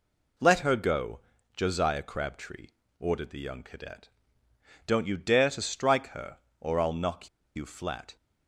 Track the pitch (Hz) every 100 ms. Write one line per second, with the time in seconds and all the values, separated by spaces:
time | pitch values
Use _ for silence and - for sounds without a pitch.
0 | _ _ _ _ 147 180 143 123 92 76
1 | 58 57 _ _ _ - 92 87 80 71
2 | - 76 71 65 - - - _ _ _
3 | 87 82 71 71 69 65 64 - - 50
4 | - _ _ _ _ _ _ - - 113
5 | 95 92 90 120 139 123 - - 131 135
6 | 131 - - - _ _ 80 82 82 82
7 | 87 82 - _ _ 78 69 - 87 64
8 | - - _ _